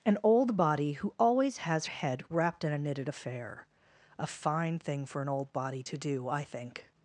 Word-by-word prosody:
An 210 -3 +5
old 235 +1 +6
body 150 -4 +3
who 200 +8 -5
always 255 +3 +5
has 160 -1 0
head 130 -4 -3
wrapped 170 +1 +1
in 155 -2 0
a 145 - -1
knitted 145 -1 -3
affair. 125 -3 -8 0.5
A - - -3
fine 165 +2 -1
thing 140 -4 -5
for 140 +1 -5
an 140 - -4
old 135 0 -2
body 130 0 -4
to 135 - -7
do, 135 -3 -3
I 145 +3 -1
think. 120 -3 -11
150 Hz, 195 wpm, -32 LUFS, 135-170 Hz, 0.5 s, old